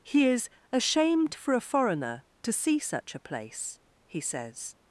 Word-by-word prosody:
He 285 -2 +5
is 250 -2 +2 0.2
"ashamed 315 +5 +4
for 275 - -1
a 250 - +3
foreigner 150 - 0 0.2
to 230 - -1
see 300 +6 +3
such - - -5
a - - -9
place," - - -8 0.3
he 165 - -7
says. 115 -5 -5
255 Hz, 160 wpm, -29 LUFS, -, 0.3 s, He